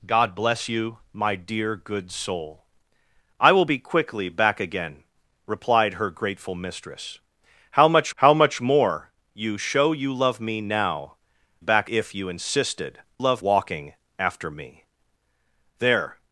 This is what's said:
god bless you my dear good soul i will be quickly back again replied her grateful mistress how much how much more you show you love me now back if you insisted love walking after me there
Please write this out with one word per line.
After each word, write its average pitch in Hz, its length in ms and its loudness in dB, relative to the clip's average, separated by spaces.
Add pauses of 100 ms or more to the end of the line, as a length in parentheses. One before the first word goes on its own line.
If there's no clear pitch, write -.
god 113 280 2
bless 113 340 -2
you 113 300 -4 (160)
my 104 220 -2
dear 107 400 -6
good 92 360 -8
soul 82 540 -8 (760)
i 147 120 8
will 185 140 4
be 143 160 -2
quickly 113 500 -2
back 101 320 0
again 82 420 -8 (420)
replied 107 500 0
her 104 140 -4
grateful 95 460 -6
mistress 87 640 -12 (520)
how 151 180 6
much 165 260 2
how 147 180 8
much 151 280 4
more 120 500 2 (220)
you 107 240 -6
show 143 340 0
you 139 220 -4
love 127 260 0
me 110 220 -6
now 101 560 -4 (420)
back 107 320 2
if 107 300 -4
you 95 140 -6
insisted - 760 -4 (140)
love 127 260 -2
walking 90 560 -2 (240)
after 92 320 -4
me 73 360 -16 (920)
there 120 400 0 (140)